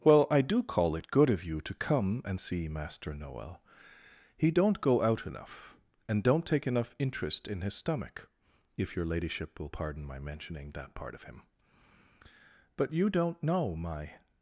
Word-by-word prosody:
"Well, 150 -1 +10
I 145 -2 +7
do 215 - +2
call 85 - +1
it 80 - -9
good 145 0 +7
of 95 -7 +1
you 80 -3 -5
to - - -8
come 100 +6 0
and 95 -1 -2
see 85 -4 -1
Master 75 0 -7
Noel. 70 -2 -12 0.8
He 160 - +5
don't 190 +4 +4
go 125 -4 +4
out 110 0 +2
enough, - - -13 0.3
and 105 -2 0
don't 155 +7 +5
take 150 -3 +1
enough 120 -1 -1
interest 100 - -2
in 105 -4 -5
his 100 +3 -2
stomach, 100 - -3 0.5
if - - -3
your 85 - -1
ladyship 85 0 -4
will - - -8
pardon 75 0 -7
my 65 -1 -11
mentioning 75 +1 -10
that - - -12
part - - -11
of - - -18
him. - - -18 1.3
But - - 0
you 185 +6 +3
don't 170 -2 0
know, 160 - 0
my 80 -2 -8
100 Hz, 180 wpm, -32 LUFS, -, 1.3 s, Well